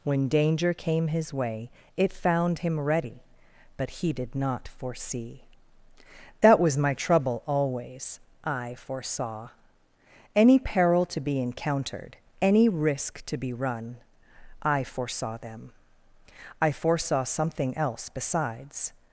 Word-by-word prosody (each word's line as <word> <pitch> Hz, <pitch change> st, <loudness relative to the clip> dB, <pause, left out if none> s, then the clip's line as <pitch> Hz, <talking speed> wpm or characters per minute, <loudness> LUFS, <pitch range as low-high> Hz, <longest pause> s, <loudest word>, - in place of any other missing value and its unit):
When 140 Hz, -2 st, +1 dB
danger 155 Hz, +4 st, +3 dB
came 165 Hz, -1 st, -1 dB
his 160 Hz, -1 st, -3 dB
way, 120 Hz, -3 st, -4 dB, 0.3 s
it 190 Hz, 0 st, +2 dB
found 170 Hz, -1 st, +1 dB
him 170 Hz, -3 st, -1 dB
ready, 150 Hz, -3 st, -1 dB, 0.5 s
but 135 Hz, -1 st, -3 dB
he 170 Hz, -4 st, -3 dB
did 125 Hz, -3 st, -7 dB
not 135 Hz, -2 st, -3 dB
foresee. 125 Hz, 0 st, -8 dB, 1.0 s
That 220 Hz, +1 st, +10 dB
was 160 Hz, -5 st, +3 dB
my 145 Hz, -1 st, +2 dB
trouble 130 Hz, -5 st, +2 dB
always, 135 Hz, -2 st, -3 dB, 0.2 s
I 125 Hz, -5 st, -4 dB
foresaw. 125 Hz, -3 st, -6 dB, 0.9 s
Any 240 Hz, +5 st, +9 dB
peril 180 Hz, -7 st, +3 dB
to 175 Hz, -, -5 dB
be 140 Hz, 0 st, -2 dB
encountered, 130 Hz, +2 st, -4 dB, 0.2 s
any 210 Hz, +4 st, +7 dB
risk 155 Hz, -8 st, -1 dB
to 150 Hz, -, -4 dB
be 130 Hz, -3 st, -5 dB
run, 120 Hz, -2 st, -5 dB, 0.7 s
I 145 Hz, -3 st, +2 dB
foresaw 120 Hz, -3 st, -5 dB
them. 110 Hz, -, -14 dB, 0.9 s
I 160 Hz, -1 st, +4 dB
foresaw 160 Hz, -3 st, +1 dB
something 150 Hz, -2 st, -2 dB
else 145 Hz, -7 st, -3 dB
besides. 135 Hz, -1 st, -4 dB
140 Hz, 120 wpm, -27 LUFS, 125-165 Hz, 1.0 s, That